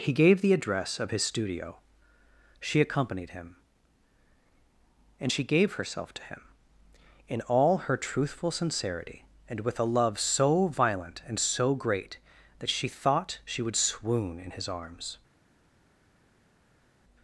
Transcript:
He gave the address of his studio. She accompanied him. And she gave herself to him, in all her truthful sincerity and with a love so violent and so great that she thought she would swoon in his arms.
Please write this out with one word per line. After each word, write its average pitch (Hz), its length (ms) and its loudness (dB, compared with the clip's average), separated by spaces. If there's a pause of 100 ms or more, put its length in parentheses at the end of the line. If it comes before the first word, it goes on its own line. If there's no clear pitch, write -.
He 139 120 0
gave 175 280 8
the 196 120 4
address 98 460 -2
of 110 120 -4
his 107 120 0
studio. 85 540 -4 (800)
She - 220 2
accompanied 104 500 -2
him. 87 260 -14 (1600)
And 127 120 0
she 135 140 -2
gave 170 300 4
herself - 400 -8
to - 100 -14
him, - 200 -14 (840)
in 117 160 -4
all 143 360 4
her 131 180 -2
truthful - 560 -4
sincerity 90 720 -6 (240)
and 110 120 -6
with 117 160 -2
a 117 140 2
love 117 260 4
so 160 520 4
violent 101 580 0
and 113 100 -4
so 127 380 2
great 107 440 -2 (400)
that - 100 -4
she - 180 -2
thought 143 580 0
she - 160 -6
would 113 140 -2
swoon 104 640 -2
in 90 120 -12
his - 180 -8
arms. 85 480 -10 (2000)